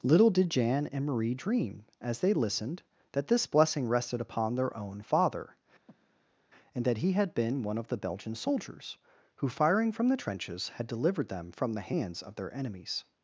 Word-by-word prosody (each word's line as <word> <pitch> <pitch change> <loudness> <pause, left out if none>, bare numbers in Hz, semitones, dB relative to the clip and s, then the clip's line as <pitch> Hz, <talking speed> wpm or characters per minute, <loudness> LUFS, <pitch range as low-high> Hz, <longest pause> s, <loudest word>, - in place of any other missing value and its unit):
Little 175 - +8
did 185 -1 +4
Jan 130 0 +2
and 140 +1 -3
Marie 120 -4 0
dream 195 - -2
as 120 0 -4
they 190 +3 +4
listened, 120 - -1 0.3
that 140 0 -2
this 240 0 +4
blessing 150 -4 +4
rested 120 0 0
upon 115 0 -2
their 130 0 0
own 100 -1 -8
father, 105 - +1 1.2
and 120 - -3
that 120 -3 +2
he 185 +8 +2
had 200 -3 +1
been 120 +3 0
one 105 +1 -2
of 115 0 -5
the 125 - -1
Belgian 105 +3 -6
soldiers, 275 - -4 0.4
who, 140 - -1
firing 165 - +4
from 230 +3 +1
the 265 - +4
trenches, 95 - -5
had 120 - -6
delivered 155 +12 0
them 85 -2 -8
from 115 +6 -3
the 105 - -4
hands 90 -2 -3
of 105 +3 -15
their 95 +1 -7
enemies. 120 -9 -5
125 Hz, 185 wpm, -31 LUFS, 110-160 Hz, 1.2 s, Little